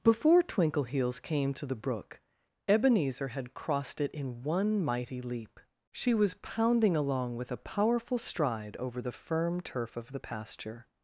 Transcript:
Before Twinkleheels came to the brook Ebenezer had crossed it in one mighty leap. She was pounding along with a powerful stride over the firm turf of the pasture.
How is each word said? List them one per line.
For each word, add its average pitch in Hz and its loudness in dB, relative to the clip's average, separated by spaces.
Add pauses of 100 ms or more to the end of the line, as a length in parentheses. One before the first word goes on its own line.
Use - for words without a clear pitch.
Before 302 6
Twinkleheels 139 0
came 139 0
to 139 -8
the 127 -2
brook 113 -6 (460)
Ebenezer 196 4
had 123 -6
crossed - -2
it 143 0
in 131 -6
one 196 0
mighty 123 -2
leap. 120 -6 (320)
She - 2
was 208 4
pounding 226 2
along 131 0
with 123 -4
a 123 -6
powerful 233 0
stride 110 -2
over 123 -4
the 120 -4
firm 170 -2
turf 120 -6
of 120 -2
the 135 0
pasture. 113 -8 (180)